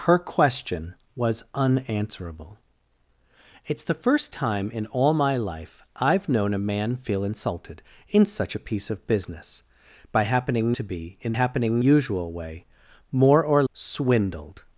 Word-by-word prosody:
Her 175 +1 +7
question 125 - 0 0.2
was 115 -1 -1
unanswerable. 105 - -3 1.1
"It's - - -3
the 160 -1 -3
first 295 +4 +2
time 105 -8 -2
in 110 -2 -6
all 130 +6 +2
my 140 -3 +2
life 85 -9 -7
I've 195 -3 +2
known 105 -5 +1
a 100 0 -2
man 105 +4 -2
feel 110 -6 -3
insulted, 100 -4 -5 0.3
in 210 0 +6
such 205 +1 -1
a - - -9
piece 105 -1 -5
of 110 - -7
business, 95 -7 -4 0.5
by 110 - +4
happening 120 0 +1
to 130 +2 -2
be, 90 -1 -10
in 115 -2 -3
happening 120 -1 +1
usual 115 - +3
way, 85 0 -11 0.5
more 135 +5 +6
or 145 -1 +4
swindled!" 100 - -1
115 Hz, 140 wpm, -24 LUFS, 100-135 Hz, 1.1 s, Her